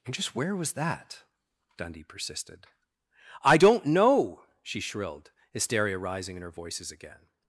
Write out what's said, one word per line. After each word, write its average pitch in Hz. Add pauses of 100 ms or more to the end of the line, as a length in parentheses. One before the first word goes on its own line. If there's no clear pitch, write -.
"And 131
just -
where 170
was 170
that?" - (540)
Dundee 82
persisted. - (760)
"I 147
don't 196
know!" 165 (160)
she -
shrilled, 85 (200)
hysteria 107
rising 92
in 90
her 87
voices 85
again. - (180)